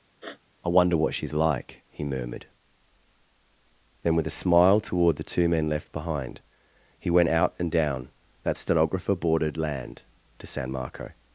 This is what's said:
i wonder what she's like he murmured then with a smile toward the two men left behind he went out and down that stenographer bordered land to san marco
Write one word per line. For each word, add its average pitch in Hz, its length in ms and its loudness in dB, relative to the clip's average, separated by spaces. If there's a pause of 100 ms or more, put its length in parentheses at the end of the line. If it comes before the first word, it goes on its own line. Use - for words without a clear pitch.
(640)
i 87 40 -2
wonder 87 280 4
what 76 160 0
she's 71 220 -6
like 76 560 -2
he - 140 -6
murmured 62 420 -6 (1600)
then 82 100 2
with 78 140 0
a - 100 -2
smile 90 400 4
toward 85 380 2
the 78 80 -8
two 87 240 0
men 80 180 0
left 76 240 -4
behind 76 500 -6 (600)
he 90 100 -4
went 85 200 4
out 82 280 2
and 87 120 -2
down 71 400 -2 (340)
that 80 140 -2
stenographer 87 580 0
bordered 80 420 0
land 69 460 -6 (340)
to - 80 -16
san 65 260 -4
marco 64 420 -8 (220)